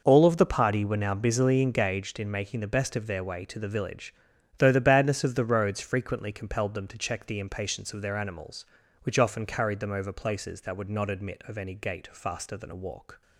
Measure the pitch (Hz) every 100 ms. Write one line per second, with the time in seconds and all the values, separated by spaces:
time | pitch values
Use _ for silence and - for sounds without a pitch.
0 | - 139 170 165 190 - 110 104 101 104
1 | 101 98 117 117 131 131 131 120 101 98
2 | 98 - 104 101 101 117 104 127 131 123
3 | 107 95 92 87 92 113 104 107 92 -
4 | - _ _ _ _ _ 135 131 131 135
5 | 139 139 139 123 117 117 101 98 - 127
6 | - 120 104 - 104 - 104 104 98 110
7 | - 113 - 104 98 - 101 - 98 104
8 | 101 101 101 82 - - - _ _ _
9 | - 127 113 - 107 - 110 101 104 98
10 | 98 - 113 104 - 85 - 95 98 104
11 | 104 95 98 - - 107 95 98 104 90
12 | - - - 87 - 101 - 92 92 62
13 | - - _